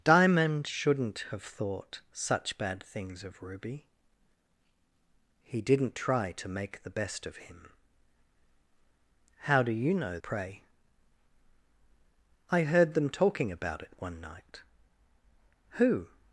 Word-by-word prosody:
Diamond 160 Hz, -3 st, +7 dB
shouldn't 135 Hz, -10 st, 0 dB
have 105 Hz, -2 st, -9 dB
thought 100 Hz, -3 st, -7 dB
such -, -, -2 dB
bad 95 Hz, +1 st, -5 dB
things 95 Hz, -3 st, -11 dB
of 95 Hz, -1 st, -14 dB
Ruby. 110 Hz, +10 st, -11 dB, 1.6 s
He 115 Hz, -, -6 dB
didn't 130 Hz, +1 st, +3 dB
try 125 Hz, -9 st, 0 dB
to 90 Hz, -, -10 dB
make 100 Hz, +1 st, -8 dB
the -, -, -12 dB
best -, -, -5 dB
of -, -, -13 dB
him." -, -, -19 dB, 1.7 s
"How 140 Hz, -2 st, +5 dB
do 120 Hz, -2 st, 0 dB
you 120 Hz, +10 st, +1 dB
know 160 Hz, -, -2 dB
pray?" 100 Hz, -2 st, -7 dB, 1.9 s
"I 175 Hz, -2 st, +4 dB
heard 165 Hz, +1 st, +5 dB
them 145 Hz, -3 st, +2 dB
talking 175 Hz, -, +2 dB
about 85 Hz, -, -6 dB
it -, -, -18 dB
one 90 Hz, -3 st, -9 dB
night." 80 Hz, 0 st, -16 dB, 1.1 s
"Who?" 245 Hz, +2 st, +3 dB
120 Hz, 120 wpm, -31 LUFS, 95-155 Hz, 1.9 s, Diamond